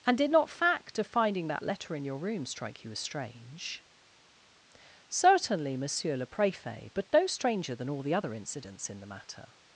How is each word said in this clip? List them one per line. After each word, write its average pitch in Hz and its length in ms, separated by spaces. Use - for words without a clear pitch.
"And 247 120
did 285 140
not 311 180
fact - 500
of 214 80
finding 208 400
that 151 160
letter - 320
in 143 80
your 135 140
room 175 280
strike - 380
you 113 80
as 104 80
strange?" 120 840
"Certainly, 180 680
Monsieur 143 380
le 127 100
Préfet, 123 680
but - 200
no 339 140
stranger 208 480
than 123 140
all 143 120
the 143 120
other 170 200
incidents 101 560
in 101 100
the 101 60
matter." - 440